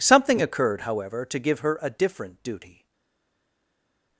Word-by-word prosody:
Something 265 -2 +7
occurred, 100 - 0
however, 115 +1 -5
to 140 - -5
give 150 +3 -1
her 155 +1 -1
a 145 -3 -5
different 185 - -4
duty. 90 -6 -12
130 Hz, 130 wpm, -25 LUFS, 100-160 Hz, -, Something